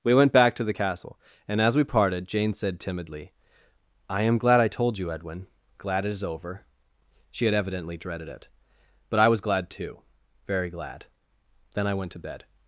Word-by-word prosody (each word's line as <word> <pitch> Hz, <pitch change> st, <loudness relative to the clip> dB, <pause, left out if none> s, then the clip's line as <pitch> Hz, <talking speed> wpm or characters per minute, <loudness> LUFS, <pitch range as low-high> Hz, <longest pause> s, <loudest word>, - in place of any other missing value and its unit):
We 120 Hz, -, +4 dB
went 140 Hz, +2 st, +7 dB
back 125 Hz, -2 st, +7 dB
to 120 Hz, -, -3 dB
the 105 Hz, -2 st, -2 dB
castle, 95 Hz, -4 st, -4 dB, 0.3 s
and 105 Hz, +1 st, 0 dB
as 115 Hz, +2 st, +4 dB
we 150 Hz, -, +5 dB
parted 95 Hz, -9 st, +1 dB
Jane 105 Hz, +2 st, 0 dB
said 95 Hz, -4 st, -4 dB
timidly: 85 Hz, -6 st, -8 dB, 0.8 s
"I 100 Hz, +2 st, -1 dB
am 115 Hz, +1 st, +4 dB
glad 125 Hz, +1 st, +6 dB
I 115 Hz, -, +4 dB
told 120 Hz, 0 st, -1 dB
you, 90 Hz, -3 st, -5 dB
Edwin; 80 Hz, +3 st, -10 dB, 0.3 s
glad 95 Hz, 0 st, -2 dB
it -, -, -1 dB
is 100 Hz, -1 st, -5 dB
over." 90 Hz, +3 st, -8 dB, 0.7 s
She 120 Hz, -, -2 dB
had 110 Hz, -, +3 dB
evidently 90 Hz, -5 st, -3 dB
dreaded 85 Hz, -1 st, -9 dB
it; -, -, -15 dB, 0.6 s
but 110 Hz, -, 0 dB
I 110 Hz, -, +8 dB
was 115 Hz, -3 st, +4 dB
glad, 95 Hz, -4 st, -1 dB
too; -, -, -9 dB, 0.5 s
very 95 Hz, -2 st, -1 dB
glad. 85 Hz, 0 st, -11 dB, 0.7 s
Then 100 Hz, -, -1 dB
I 100 Hz, -, 0 dB
went 95 Hz, -3 st, -5 dB
to -, -, -14 dB
bed. -, -, -12 dB
100 Hz, 195 wpm, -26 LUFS, 90-110 Hz, 0.8 s, I